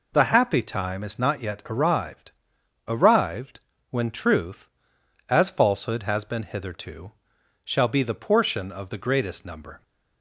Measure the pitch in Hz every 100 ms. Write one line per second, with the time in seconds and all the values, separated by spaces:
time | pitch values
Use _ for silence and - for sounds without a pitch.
0 | _ 151 123 233 - 139 - 107 92 95
1 | 104 - 127 147 110 101 - 117 160 143
2 | 87 - - _ _ _ _ _ - 117
3 | 190 226 90 90 135 - _ _ _ 123
4 | 117 - 233 175 85 - - _ _ _
5 | _ _ - 131 185 - 110 101 - 113
6 | 104 104 - 117 107 104 92 87 - 85
7 | 92 _ _ _ _ _ - - 123 139
8 | 117 113 - 214 214 107 92 90 92 101
9 | 123 135 98 - 85 80 73 - _ _
10 | _ _